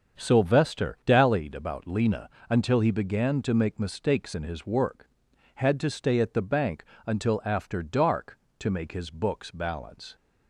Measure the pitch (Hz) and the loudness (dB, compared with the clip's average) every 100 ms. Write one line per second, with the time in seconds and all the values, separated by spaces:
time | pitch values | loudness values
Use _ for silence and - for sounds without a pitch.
0 | _ - - 120 90 123 156 - 78 - | _ -16 4 4 6 4 4 -2 -6 -4
1 | - 123 135 104 76 78 80 71 - 98 | 4 6 6 2 -4 -10 -8 -8 -4 0
2 | 113 73 - _ - 120 117 123 113 104 | 2 0 -6 _ 0 0 2 2 2 0
3 | 98 104 123 143 120 113 107 - 101 - | -2 -2 0 -2 0 2 2 -2 -8 -4
4 | - 139 - 87 78 82 98 117 123 - | -2 -2 -2 -8 -8 -8 -4 -2 -2 -6
5 | _ _ _ _ _ - 131 143 156 - | _ _ _ _ _ -2 0 0 -4 -2
6 | 135 120 110 117 98 143 131 80 - - | 0 2 2 -2 -2 -2 -2 -6 -14 -12
7 | - 110 120 107 107 104 - 95 78 127 | -4 0 0 0 0 -4 -2 -8 -4 0
8 | 160 90 - - _ _ 110 90 80 92 | 2 0 -6 -20 _ _ -4 -2 -4 -8
9 | 82 80 104 - - 85 85 80 52 - | -10 -4 -4 -4 -12 -6 -6 -6 -10 -18
10 | - - _ _ | -20 -20 _ _